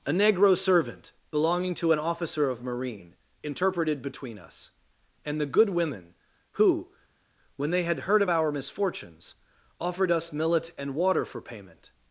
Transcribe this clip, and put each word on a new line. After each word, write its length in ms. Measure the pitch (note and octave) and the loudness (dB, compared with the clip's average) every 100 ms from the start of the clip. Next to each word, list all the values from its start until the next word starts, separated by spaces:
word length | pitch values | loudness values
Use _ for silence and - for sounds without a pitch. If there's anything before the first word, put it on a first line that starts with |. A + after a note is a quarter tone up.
A 80 | - | 0
negro 460 | F3 G#3 F#3 G3 F#3+ | 2 2 4 4 4
servant, 540 | - F3+ B2+ - - _ _ | 4 2 2 -8 -16 _ _
belonging 460 | D3+ D#3+ F3 F#3 | 0 0 0 -2
to 160 | F3 E3 | 0 2
an 80 | D#3 | 2
officer 500 | D#3+ E3 E3 - C#3 | 0 -2 -4 0 0
of 140 | A#2+ | -2
marine, 500 | B2 B2 B2+ A2 F2 _ _ _ | -6 -4 -6 -8 -14 _ _ _
interpreted 580 | D3+ C#3+ F#3 F3+ D#3 C#3+ | -8 0 0 0 -2 -2
between 380 | C3+ - B2 G#2 | -6 -8 -10 -12
us; 320 | E2 - - _ _ _ _ _ | -12 -10 -10 _ _ _ _ _
and 160 | D3+ D3+ | -6 -4
the 60 | |
good 240 | C#3+ E3 G#3+ | 0 4 4
women, 460 | F3 E3 G#2 E2+ _ _ _ _ | 2 -2 -4 -12 _ _ _ _
who, 360 | - D3 B2 - _ _ _ _ _ _ - | 2 4 4 -4 _ _ _ _ _ _ -6
when 140 | D3 | -2
they 140 | F3+ | 0
had 160 | E3+ D#3+ | 0 -2
heard 240 | E3+ G#3 | 2 2
of 80 | G3 | 4
our 200 | E3 D#3 | 2 2
misfortunes, 840 | D3 - - G3 - F#2 D#2+ - - _ _ _ _ | 0 -4 -2 -2 -2 -12 -12 -12 -12 _ _ _ _
offered 320 | F3 F3 F#3 | -6 0 2
us 220 | E3+ - | 2 0
millet 400 | D3 E3 E3 - - | -2 2 2 0 -8
and 180 | C#3+ C3+ | -6 0
water 300 | F#3 E3 A#2+ | 2 2 -2
for 160 | - | -8
payment. 500 | - A2 F#2+ E2 - _ _ | -10 -14 -14 -20 -20 _ _